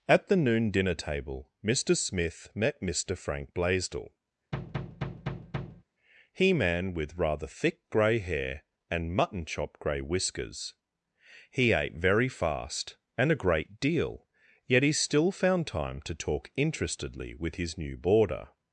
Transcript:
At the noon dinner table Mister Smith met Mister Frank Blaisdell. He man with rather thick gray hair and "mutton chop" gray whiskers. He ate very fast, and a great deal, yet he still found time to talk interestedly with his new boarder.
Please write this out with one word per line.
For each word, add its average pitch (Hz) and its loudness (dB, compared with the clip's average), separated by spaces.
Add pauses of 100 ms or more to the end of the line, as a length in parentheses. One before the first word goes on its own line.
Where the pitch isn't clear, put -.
At 160 4
the 202 4
noon 117 4
dinner 92 2
table 67 -6 (100)
Mister 117 0
Smith 87 -2
met 110 -2
Mister 92 -4
Frank 71 -8
Blaisdell. 87 -2 (2250)
He 190 2
man 90 2
with 80 -6
rather 78 0
thick - -4
gray 110 2
hair 71 -4 (260)
and 85 -2
"mutton 98 -2
chop" - -8
gray 73 -2
whiskers. 67 -4 (760)
He 120 4
ate 73 0
very 98 4
fast, - -4 (200)
and 139 2
a 143 0
great 87 0
deal, 123 -2 (400)
yet 127 4
he 147 4
still 151 2
found 185 0
time 69 -4
to - -8
talk - -4
interestedly 71 -4
with 80 -4
his 85 -4
new 69 -6
boarder. 85 2 (240)